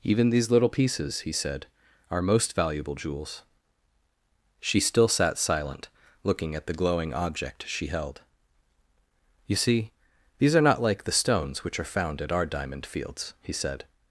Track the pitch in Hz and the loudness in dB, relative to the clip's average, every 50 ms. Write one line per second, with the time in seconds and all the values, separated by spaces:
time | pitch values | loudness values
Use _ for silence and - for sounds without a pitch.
0 | - - 107 113 120 120 117 120 117 110 120 120 120 117 - - 131 127 - - | 2 2 4 6 6 6 6 4 4 6 4 6 6 4 4 2 2 2 2 -2
1 | 76 71 - - - 82 76 - - 73 71 69 - _ _ _ _ _ _ _ | -4 -6 -6 -6 -6 -4 -4 -4 -4 -4 -6 -6 -10 _ _ _ _ _ _ _
2 | _ _ 87 87 90 95 107 117 - - - - 82 80 76 76 71 73 71 69 | _ _ -4 -2 2 4 4 4 2 0 0 0 0 0 -2 -4 -4 -6 -8 -6
3 | - 80 71 71 76 - - - _ _ _ _ _ _ _ _ _ _ _ _ | -6 -6 -6 -6 -8 -10 -12 -16 _ _ _ _ _ _ _ _ _ _ _ _
4 | _ _ _ _ _ _ _ _ _ _ _ _ - - - 98 - - - 117 | _ _ _ _ _ _ _ _ _ _ _ _ -6 0 0 2 2 4 4 4
5 | 113 107 - - 90 82 - - - - 82 76 73 71 67 - - - _ _ | 4 6 4 2 2 0 2 -2 -2 0 0 -2 -2 -6 -10 -12 -16 -20 _ _
6 | _ _ _ _ _ 101 95 - - 78 76 76 - - 80 78 90 90 87 85 | _ _ _ _ _ -2 -2 0 -2 -6 -6 -6 -6 -6 -4 0 0 0 2 0
7 | 82 78 60 71 87 85 78 - 73 67 - _ - - - - - 73 82 82 | -2 -2 -4 -2 -4 -4 -4 -6 -8 -8 -10 _ -10 -8 -6 -6 -6 -4 -4 -4
8 | 76 71 - - _ _ _ _ _ _ _ _ _ _ _ _ _ _ _ _ | -6 -6 -10 -14 _ _ _ _ _ _ _ _ _ _ _ _ _ _ _ _
9 | _ _ _ _ _ _ _ _ _ - 104 - - 120 120 113 110 - _ _ | _ _ _ _ _ _ _ _ _ -2 -2 0 2 2 2 2 0 -6 _ _
10 | _ _ _ _ _ _ _ _ 135 143 160 165 151 147 131 - 120 110 101 - | _ _ _ _ _ _ _ _ 2 4 6 6 6 6 4 4 2 0 0 0
11 | - - - - - - 120 90 73 71 69 - - 85 - - 80 - - 98 | -4 -2 -2 0 2 2 2 0 0 -4 -8 -8 -8 -6 -6 -6 -8 -4 -2 -2
12 | 90 80 76 71 78 - 87 90 87 76 73 71 69 67 67 69 - - - 76 | -2 -2 -4 -6 -4 -2 0 0 0 -2 -4 -6 -6 -8 -8 -10 -12 -8 -8 -8
13 | - - - - - - - _ _ - - - - 73 67 - - _ _ _ | -8 -8 -10 -10 -12 -12 -14 _ _ -10 -8 -4 -4 -6 -6 -8 -14 _ _ _
14 | _ _ | _ _